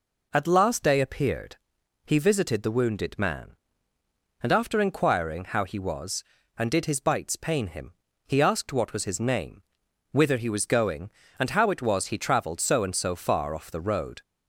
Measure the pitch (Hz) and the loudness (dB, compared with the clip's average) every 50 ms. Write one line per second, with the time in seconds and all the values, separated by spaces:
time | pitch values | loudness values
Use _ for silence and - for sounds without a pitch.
0 | _ _ _ _ _ _ - 147 147 165 175 180 196 226 240 - - 156 139 139 | _ _ _ _ _ _ 0 0 4 6 6 6 6 4 2 2 2 4 4 4
1 | 135 - - - 147 117 82 58 53 - - _ _ _ _ _ _ _ _ _ | 2 0 -2 -2 0 0 0 -2 -6 -14 -18 _ _ _ _ _ _ _ _ _
2 | _ - 151 151 147 202 214 202 175 - 120 101 104 110 110 123 123 117 107 95 | _ 2 2 4 4 4 2 2 0 0 -2 0 0 0 0 2 2 2 0 -2
3 | 90 78 - - 104 90 73 67 58 - - _ _ _ _ _ _ _ _ _ | -4 -6 -2 -2 -2 -2 -2 -4 -10 -16 -20 _ _ _ _ _ _ _ _ _
4 | _ _ _ _ _ _ _ _ - 120 165 214 233 - - 214 208 196 - - | _ _ _ _ _ _ _ _ 0 2 2 2 2 0 0 0 0 0 0 0
5 | - 156 113 90 82 80 78 87 92 - - 110 98 90 - 101 90 95 78 69 | 2 2 2 2 0 -4 -6 -8 -8 -4 -2 -4 -2 -2 -6 -6 -4 -4 -6 -6
6 | 76 92 - - - _ _ _ _ _ _ - 117 117 135 165 151 - 147 131 | -6 -8 -8 -8 -10 _ _ _ _ _ _ -4 -2 0 0 0 0 -2 -4 0
7 | _ 160 143 104 76 - - - - 160 165 143 110 87 - 80 64 62 _ _ | _ 0 0 0 -2 -6 -10 -6 -4 -4 -2 -2 -2 -4 -8 -12 -14 -14 _ _
8 | _ _ _ _ _ _ 139 135 147 180 220 - - - 143 127 107 - - 107 | _ _ _ _ _ _ 2 4 4 2 2 -2 -6 -4 -2 -2 -2 -2 -4 -6
9 | - 104 95 - 113 123 131 104 78 60 - - _ _ _ _ _ _ _ _ | -4 -4 -4 -2 0 0 0 -2 -4 -8 -14 -20 _ _ _ _ _ _ _ _
10 | _ _ - 131 156 143 139 117 117 117 104 104 - - 127 120 113 98 78 71 | _ _ 2 2 4 4 2 0 0 -2 -2 -2 0 2 2 2 2 0 -2 -6
11 | 87 104 _ _ _ _ _ - 131 117 - 196 233 208 175 - 127 113 101 95 | -10 -14 _ _ _ _ _ -4 -4 0 2 2 2 2 0 0 0 0 2 2
12 | - - 110 98 - - 139 117 - 80 85 - - - 156 123 101 95 90 - | 0 -4 -6 -6 0 0 0 0 0 -2 -6 -4 0 0 2 2 2 0 -2 -2
13 | - 95 90 - - - 107 82 73 73 78 78 - - - 82 82 107 104 90 | -2 -2 -4 -2 0 0 0 0 0 -4 -6 -8 -8 -8 -10 -6 -2 -2 -2 -2
14 | 73 62 60 - _ _ _ _ _ | -4 -6 -10 -16 _ _ _ _ _